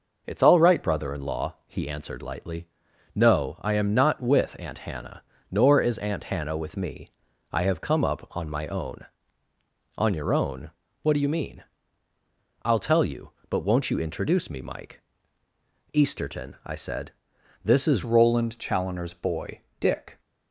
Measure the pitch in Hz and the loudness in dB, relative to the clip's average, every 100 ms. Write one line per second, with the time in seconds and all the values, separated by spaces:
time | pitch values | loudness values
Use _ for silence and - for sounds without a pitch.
0 | _ _ - 82 135 170 170 175 - 78 | _ _ -12 4 6 8 6 4 0 0
1 | 71 71 69 64 76 - _ - 73 76 | -2 -4 -4 -4 -4 -6 _ -6 -4 -6
2 | - 64 64 69 - 82 85 _ _ _ | -8 -8 -8 -8 -8 -8 -10 _ _ _
3 | _ 98 117 87 69 - 104 107 101 110 | _ 4 4 6 0 -6 -2 0 0 2
4 | 147 - 123 139 - - 80 - - 65 | 2 0 2 2 0 -6 -10 -10 -10 -8
5 | 62 - _ _ _ 95 131 143 104 110 | -10 -16 _ _ _ 2 6 6 2 -2
6 | 104 95 - 92 76 80 80 - 87 69 | -4 -4 -4 -4 -2 -4 -4 -4 -6 -8
7 | - _ _ _ _ - 92 90 - 156 | -16 _ _ _ _ -2 0 -2 0 0
8 | 87 76 - 87 80 73 76 92 69 - | 0 -2 -6 -6 -4 -4 -4 -6 -6 -10
9 | - _ _ _ _ _ _ _ _ - | -18 _ _ _ _ _ _ _ _ -2
10 | 110 85 76 151 85 65 78 _ _ _ | 0 0 0 0 -2 -4 -12 _ _ _
11 | 151 143 143 160 117 - - _ _ _ | 0 0 0 -2 -4 -10 -20 _ _ _
12 | _ _ _ _ _ _ 117 113 - 165 | _ _ _ _ _ _ 0 0 4 2
13 | 101 62 - _ _ 95 85 123 - 87 | 2 -2 -12 _ _ -2 2 2 2 -2
14 | 82 - 101 175 - 67 65 52 - - | -2 -2 0 0 -2 -8 -8 -12 -14 -20
15 | _ _ _ _ _ _ _ _ _ 147 | _ _ _ _ _ _ _ _ _ 2
16 | 147 - 73 - 65 - - 78 - 62 | 2 0 -6 -6 -10 -12 -8 -8 -4 -6
17 | - _ _ _ _ _ 95 135 - 117 | -8 _ _ _ _ _ 2 2 4 0
18 | 117 117 117 117 117 - - 98 92 90 | 4 6 6 4 0 -4 -2 -2 0 -4
19 | 87 - 92 80 - - _ _ 185 - | -6 -4 -4 -4 -6 -12 _ _ -2 -2
20 | - - _ _ _ | -8 -20 _ _ _